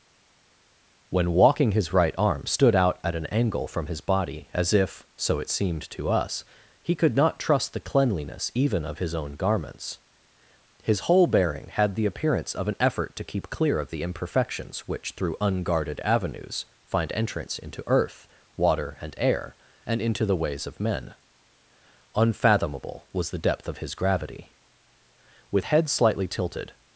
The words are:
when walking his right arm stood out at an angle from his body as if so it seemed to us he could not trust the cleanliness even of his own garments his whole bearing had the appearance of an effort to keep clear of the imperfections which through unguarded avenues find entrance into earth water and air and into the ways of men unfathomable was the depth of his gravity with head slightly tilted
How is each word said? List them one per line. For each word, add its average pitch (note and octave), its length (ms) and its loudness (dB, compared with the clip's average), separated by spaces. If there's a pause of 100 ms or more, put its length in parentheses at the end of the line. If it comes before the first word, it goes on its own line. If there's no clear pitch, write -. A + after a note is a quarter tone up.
(1080)
when F2 220 2
walking A2 400 6
his G2 200 0
right E2+ 240 4
arm F2 300 0
stood B2 300 4
out F2+ 260 4
at E2+ 140 -2
an D#2+ 100 -4
angle F#2+ 400 -2
from D#2 220 -4
his D#2+ 120 -6
body F2 540 -2
as F2 180 0
if G2 340 2 (100)
so D2+ 240 -2
it - 100 -8
seemed F2 400 -2
to D2+ 180 -4
us G2 360 -2 (360)
he - 140 -2
could D3 220 2
not C#3+ 240 2
trust - 340 0
the G2+ 60 -4
cleanliness G2 720 -2
even A2+ 320 0
of D2+ 140 -6
his E2 160 -2
own D2 180 -4
garments F2+ 680 -4 (840)
his G#2+ 180 2
whole F3+ 240 4
bearing F2+ 440 2
had G#2+ 260 0
the A2 100 0
appearance G#2 500 -2
of F#2 140 -2
an G#2 100 -4
effort - 380 -2
to - 80 -8
keep - 240 -6
clear C3+ 300 0
of C#2+ 100 -4
the D#2 140 -6
imperfections - 840 -4
which - 260 -6
through E2+ 280 -2
unguarded E2+ 640 0
avenues D2+ 640 -2 (180)
find E2+ 280 -2
entrance - 440 -4
into - 300 -10
earth - 420 0 (260)
water D2+ 460 0
and D#2 160 -8
air F#2+ 400 -2 (300)
and A2+ 160 -2
into A2+ 240 0
the F#2+ 100 2
ways D2+ 300 -4
of - 140 -10
men G#2 340 -4 (1000)
unfathomable G#2 1000 2
was F2+ 180 -2
the F2 80 -6
depth - 280 0
of D#2+ 120 -6
his - 160 -8
gravity - 580 -2 (960)
with G2 160 2
head D3+ 260 4
slightly G#2 380 2
tilted F2 460 -4 (240)